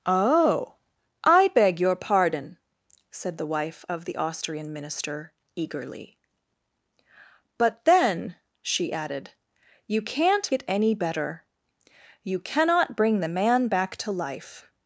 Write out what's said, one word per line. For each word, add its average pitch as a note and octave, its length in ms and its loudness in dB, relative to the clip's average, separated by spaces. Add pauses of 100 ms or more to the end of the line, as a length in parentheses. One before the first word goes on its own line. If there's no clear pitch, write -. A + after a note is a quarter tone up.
"Oh, G#3 680 2 (480)
I F#4 260 6
beg G3 300 4
your F3+ 160 2
pardon!" F3+ 600 0 (540)
said E3+ 260 -8
the E3 80 -4
wife D#3 440 -4
of E3+ 160 -8
the E3+ 120 -8
Austrian D#3 560 -6
Minister, D3 600 -10 (220)
eagerly. D3 640 -8 (1400)
"But A3+ 280 0
then," G#3 520 2 (260)
she - 300 -4
added, D3 380 -8 (560)
"you G#3+ 140 0
can't F4 520 0
it C4 140 -2
any G#3+ 280 2
better. E3 480 -4 (800)
You F#3 160 -4
cannot D#4+ 560 0
bring A3 240 2
the E3+ 80 0
man A3+ 400 2
back F#3+ 300 -2
to - 140 -6
life." D#3 560 -8 (180)